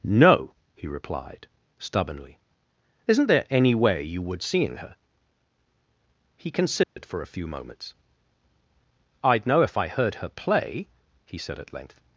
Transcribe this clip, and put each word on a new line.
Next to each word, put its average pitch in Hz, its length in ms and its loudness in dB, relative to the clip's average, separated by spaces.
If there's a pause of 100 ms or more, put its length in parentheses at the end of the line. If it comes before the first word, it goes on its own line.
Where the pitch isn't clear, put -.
"No," 113 500 6 (220)
he - 120 -12
replied, 71 600 -10 (300)
stubbornly. 73 640 -6 (680)
"Isn't 254 200 4
there 165 220 2
any 127 260 4
way 107 260 2
you 82 200 -6
would 90 220 -6
seeing 113 360 -2
her?" - 180 -16 (1400)
He 170 140 -8
considered - 540 -2
for 87 160 -8
a 73 60 -10
few 85 200 -8
moments. 64 460 -12 (1300)
"I'd 123 220 2
know 143 160 4
if 117 140 0
I 92 120 0
heard 107 280 -2
her 90 140 -10
play," 175 580 -4 (380)
he 90 120 -14
said - 220 -10
at - 140 -16
length. 65 260 -16 (160)